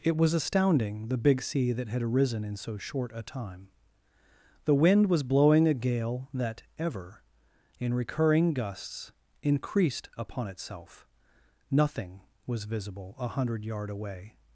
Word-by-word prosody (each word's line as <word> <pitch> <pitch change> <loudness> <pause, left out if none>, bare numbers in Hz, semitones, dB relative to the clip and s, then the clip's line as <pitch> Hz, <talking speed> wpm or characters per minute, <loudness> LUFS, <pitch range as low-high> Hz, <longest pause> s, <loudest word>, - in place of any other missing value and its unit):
It 165 0 +2
was 165 0 +4
astounding, 145 - +1
the 130 - 0
big 130 +2 +4
sea 125 -3 0
that 120 -1 -5
had 125 +3 -2
arisen 120 -1 +1
in 105 -1 -6
so 105 +2 -7
short 125 +3 -5
a 115 - -7
time. 100 -6 -10 1.0
The 150 - +5
wind 190 +9 +6
was 175 -5 +3
blowing 145 +4 +6
a 155 - +4
gale 125 0 -2
that 120 -3 -4 0.2
ever, 100 - -6 0.6
in 120 -1 -1
recurring 160 +7 +3
gusts, 105 -8 -6 0.3
increased 145 - +1
upon 115 +1 -6
itself. 95 -1 -12 0.6
Nothing 125 -11 0 0.3
was 120 -4 -3
visible 100 -2 -7
a 125 -1 -3
hundred 120 -5 -3
yard 105 -1 -6
away. 100 -1 -9
125 Hz, 145 wpm, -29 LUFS, 105-145 Hz, 1.0 s, wind